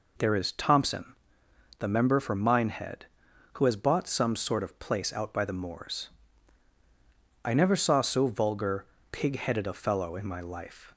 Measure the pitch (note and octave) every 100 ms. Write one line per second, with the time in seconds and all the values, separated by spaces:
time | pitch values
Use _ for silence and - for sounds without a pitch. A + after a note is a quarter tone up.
0 | _ _ A2+ G#2 F2+ - - C#3+ C3 G2
1 | - - _ _ _ _ _ - G#2 A2
2 | B2+ C3+ C3+ G2 A2 A#2+ A2+ - F#2 -
3 | - _ _ _ _ - C3+ G#2 C#3 F3
4 | - - A#2 A2 - A2 G2 _ - G#2+
5 | F2+ A2 G#2+ G#2+ G2+ F#2+ F2+ D#2+ - -
6 | - - _ _ _ _ _ _ _ _
7 | _ _ _ _ A#2 B2 F#3 G3 - C#3+
8 | B2 B2+ C3+ A2 G#2+ G#2 G2+ G2 - _
9 | _ - D3 C3 - A2 F#2+ - - G2+
10 | E2+ F2+ G2+ F2+ F2 F2 E2+ - -